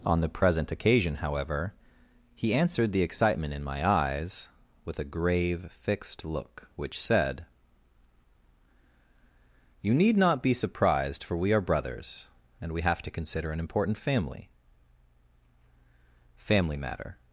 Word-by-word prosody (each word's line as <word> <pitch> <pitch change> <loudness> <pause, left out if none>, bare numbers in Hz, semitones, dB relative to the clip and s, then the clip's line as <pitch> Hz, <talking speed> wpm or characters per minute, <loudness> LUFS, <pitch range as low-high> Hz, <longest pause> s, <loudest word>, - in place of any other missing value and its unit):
On 85 -1 +2
the 80 - 0
present 80 -2 +2
occasion, 105 -9 +3
however, 75 -2 -4 0.6
he 115 -2 0
answered 165 -11 +3
the 95 -2 +2
excitement 75 -2 +3
in 70 0 -7
my 70 0 -3
eyes 70 +6 0 0.3
with - - -9
a 75 - -4
grave, 90 +3 -1
fixed 60 +5 -5
look 80 -1 -8
which - - -5
said: - - +2 2.4
"You 105 +3 +1
need 205 - +5
not 170 -8 +5
be 130 -1 +3
surprised, 70 - +1
for 85 - -4
we 90 +4 0
are 110 0 +5
brothers, 90 - -3 0.3
and 85 - -7
we 85 +1 -4
have 85 -1 +1
to - - -9
consider 80 -1 -1
an 80 - -5
important 105 +5 -1
family 105 - -3 1.9
family 85 - +1
matter." 65 -3 -9
85 Hz, 130 wpm, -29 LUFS, 75-105 Hz, 2.4 s, need